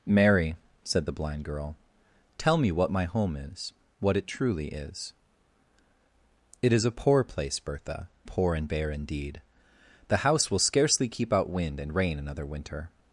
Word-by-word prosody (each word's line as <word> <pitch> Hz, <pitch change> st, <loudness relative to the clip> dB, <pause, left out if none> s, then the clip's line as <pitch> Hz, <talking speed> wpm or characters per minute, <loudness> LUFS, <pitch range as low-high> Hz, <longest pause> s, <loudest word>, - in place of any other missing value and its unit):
"Mary," 100 Hz, -5 st, +6 dB, 0.3 s
said -, -, 0 dB
the -, -, -4 dB
Blind 75 Hz, -1 st, -6 dB
Girl, 75 Hz, +1 st, -8 dB, 0.6 s
"tell 160 Hz, +1 st, +4 dB
me 125 Hz, -, +3 dB
what 90 Hz, +3 st, +1 dB
my 95 Hz, -1 st, 0 dB
Home 90 Hz, -2 st, -1 dB
is. 70 Hz, 0 st, -9 dB, 0.3 s
What 100 Hz, 0 st, +2 dB
it 100 Hz, -, -1 dB
truly 105 Hz, -, -2 dB
is." 75 Hz, -1 st, -9 dB, 1.5 s
"It 125 Hz, -1 st, +5 dB
is 115 Hz, 0 st, +4 dB
a 120 Hz, -, +2 dB
poor 140 Hz, +3 st, +4 dB
place, 70 Hz, -9 st, -4 dB
Bertha; 70 Hz, -, -9 dB
poor 90 Hz, -2 st, 0 dB
and 75 Hz, -1 st, -4 dB
bare 75 Hz, -1 st, -2 dB
indeed. 75 Hz, -1 st, -7 dB, 0.7 s
The -, -, +2 dB
house 150 Hz, +3 st, +4 dB
will 95 Hz, -, +1 dB
scarcely 140 Hz, +4 st, +5 dB
keep 120 Hz, 0 st, -4 dB
out -, -, +3 dB
wind 80 Hz, -6 st, -4 dB
and 75 Hz, +4 st, -8 dB
rain 90 Hz, -6 st, +1 dB
another 70 Hz, +1 st, -8 dB
winter. 75 Hz, +2 st, -10 dB
85 Hz, 165 wpm, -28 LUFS, 75-105 Hz, 1.5 s, Mary